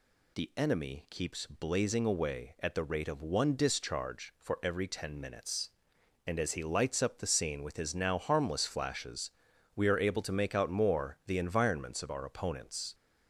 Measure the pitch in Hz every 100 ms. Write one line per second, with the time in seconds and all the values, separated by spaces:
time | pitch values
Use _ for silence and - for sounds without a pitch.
0 | _ _ _ - 82 - 147 95 69 69
1 | - - 87 - - 73 80 90 104 113
2 | 113 90 76 64 62 - 87 - 76 78
3 | 78 73 78 95 143 135 143 - - 76
4 | 64 62 - _ - - 90 87 95 -
5 | 78 73 67 58 - - - _ _ _
6 | _ _ - 82 78 - 78 90 131 -
7 | 123 - - - 80 71 73 - 78 87
8 | 92 90 - 151 123 71 - 73 67 -
9 | - - - _ _ _ _ - 101 101
10 | 101 98 98 95 101 101 87 95 107 80
11 | 69 - - 92 87 104 117 78 64 -
12 | 73 69 69 - 92 69 60 - - -
13 | _ _